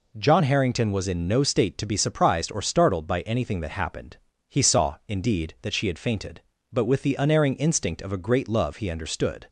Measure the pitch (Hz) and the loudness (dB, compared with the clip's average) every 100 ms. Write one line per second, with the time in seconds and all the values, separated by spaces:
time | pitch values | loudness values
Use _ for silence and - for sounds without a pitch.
0 | _ 110 104 175 139 139 131 120 110 98 | _ -2 4 4 6 4 2 2 0 0
1 | 92 87 85 120 143 - 101 - 107 123 | 0 -2 2 2 2 2 0 -2 -4 -2
2 | 123 - 170 85 - - - - 170 87 | -2 2 2 2 -2 -6 -2 2 2 2
3 | 78 90 95 120 120 95 76 - 82 67 | -2 -4 0 -4 -2 -4 -4 -4 -6 -6
4 | 60 - _ _ _ 143 123 127 73 76 | -16 -20 _ _ _ 0 2 2 0 -4
5 | - 98 104 92 78 - - - 104 80 | -8 -4 0 -2 -2 -8 -6 -4 -4 -4
6 | 120 107 - 76 _ _ _ 123 110 135 | -4 -4 -8 -16 _ _ _ -2 0 0
7 | 143 131 143 156 143 - 151 - 90 82 | 0 0 2 4 2 2 0 0 -2 -6
8 | 98 98 90 127 - 110 78 - 101 82 | -6 -6 0 0 2 0 0 -2 -6 -6
9 | 78 - 90 58 - | -8 -2 -2 -4 -14